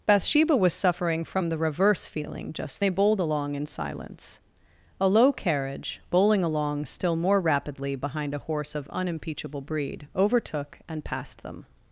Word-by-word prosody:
Bathsheba 300 - +5
was 185 -8 +4
suffering 170 -3 +2
from 175 0 -2
the 165 - -1
reverse 170 +6 +3
feeling 150 0 -7
just 155 - -6
they 200 - +5
bowled 200 +2 +3
along 150 -3 -1
in 145 +1 -4
silence. - - -6 0.6
A 195 - +4
low 235 +8 +6
carriage, 140 - -3
bowling 195 +1 +4
along 150 -2 -1
still 170 0 0
more 195 +4 +3
rapidly 140 -3 -1
behind 145 +2 -4
a - - -2
horse 150 0 -3
of 145 -2 -5
unimpeachable 160 -5 -5
breed, 145 0 -5
overtook 190 -8 0
and 155 -2 -6
passed - - -7
them. - - -12
160 Hz, 155 wpm, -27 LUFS, 145-190 Hz, 0.6 s, low